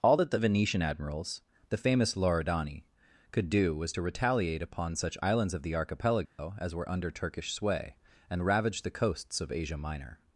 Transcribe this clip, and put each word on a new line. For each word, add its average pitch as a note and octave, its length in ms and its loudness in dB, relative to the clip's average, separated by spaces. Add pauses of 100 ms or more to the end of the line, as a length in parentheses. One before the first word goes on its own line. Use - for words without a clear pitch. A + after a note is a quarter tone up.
All C3 140 8
that E3+ 160 0
the A2 80 2
Venetian G#2 420 4
admirals, D2+ 600 -4 (260)
the G#2+ 100 -2
famous B2+ 380 2
Loredani, E2 680 0 (480)
could F#2 180 0
do F2+ 260 4
was D#2+ 160 -4
to - 120 -4
retaliate F2 580 0
upon E2+ 340 -4
such - 280 -4
islands G2 320 2
of D2 80 -6
the D#2+ 120 -2
Archipelago E2 840 -2
as F2 160 -4
were E2+ 140 -4
under F2 220 -2
Turkish - 420 -6
sway G2 440 -2 (320)
and F2 160 -2
ravage G#2+ 380 2
the - 80 -4
coasts - 500 -2
of D#2+ 100 -6
Asia D#2 260 -4
Minor. D2 420 -8 (160)